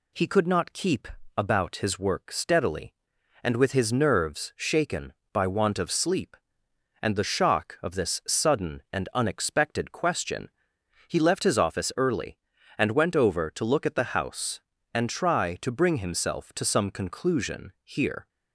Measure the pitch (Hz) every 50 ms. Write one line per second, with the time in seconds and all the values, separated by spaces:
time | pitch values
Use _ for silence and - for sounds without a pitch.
0 | _ _ _ - 170 - - 196 170 170 185 175 160 - _ - - 185 143 107
1 | - - - - - - _ - 104 95 113 98 90 - - - - 101 92 -
2 | 95 98 87 - _ - - - - - 170 170 131 92 76 73 - - _ _
3 | _ _ _ _ _ _ _ _ - - 117 117 135 127 - 135 120 107 120 131
4 | 151 147 123 92 82 78 73 - - - _ - - - - 156 147 - - 78
5 | 71 65 _ _ _ _ _ 104 95 92 92 107 107 104 98 - 90 - - -
6 | - 165 185 160 87 _ - _ _ _ _ _ _ _ _ _ _ _ _ _
7 | - 110 104 101 98 - - - 190 165 107 78 - - - - - 90 87 95
8 | 85 - - - _ - - - - 160 143 104 92 82 71 67 _ _ - 95
9 | 92 - - 123 120 104 87 - - - _ 147 151 _ _ 101 78 - - -
10 | - 175 170 - - - 73 50 50 - _ _ _ _ _ _ _ _ _ _
11 | _ _ - 165 156 165 190 - - 202 127 107 87 80 - 87 85 - - -
12 | 131 131 113 82 - - - _ _ _ _ _ _ - - - 107 107 107 143
13 | 156 175 165 156 123 104 80 87 80 78 _ - 113 110 135 160 - 143 _ -
14 | 123 - - 92 69 64 - - - - - - _ _ _ _ _ _ - 120
15 | 120 113 - - 185 175 160 120 95 87 87 - - 135 120 117 175 180 165 117
16 | 95 87 82 - - 85 73 - - - - - - - - 120 101 98 - -
17 | 101 90 - - - 180 175 135 - - 71 - - 92 _ _ _ - - -
18 | 127 90 - - - _ _ _ _ _